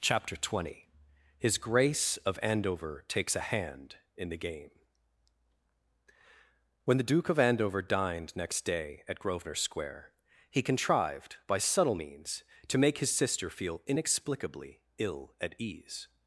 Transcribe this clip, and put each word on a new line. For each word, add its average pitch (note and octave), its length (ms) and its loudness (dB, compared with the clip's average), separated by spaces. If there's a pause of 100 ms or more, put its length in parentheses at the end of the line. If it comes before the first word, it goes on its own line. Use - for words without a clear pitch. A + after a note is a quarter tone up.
CHAPTER - 320 0
twenty - 520 -4 (500)
HIS - 220 2
GRACE B2+ 580 2
OF F#2+ 240 -2
ANDOVER F#2 640 0
TAKES - 280 -2
A F#2+ 40 0
HAND D2 580 -4 (200)
IN F2+ 120 -6
THE E2 80 -6
GAME D#2+ 340 -8 (2250)
WHEN B2+ 100 6
the C3 80 2
Duke C#3+ 240 2
of D#3+ 100 4
Andover A2 440 4
dined F2+ 520 -2
next - 300 -4
day D#2 460 -4
at F#2 100 -6
Grosvenor F2 360 -4
Square, - 580 -6 (360)
he C3+ 120 0
contrived, A2+ 760 0 (100)
by G2 120 2
subtle C3 380 2
means, D2+ 500 -8 (240)
to C3+ 100 0
make C#3+ 220 4
his C3+ 120 0
sister - 380 0
feel E2+ 380 -6
inexplicably C3+ 960 -2 (160)
ill D2+ 420 -4
at - 160 -6
ease. - 520 -8 (160)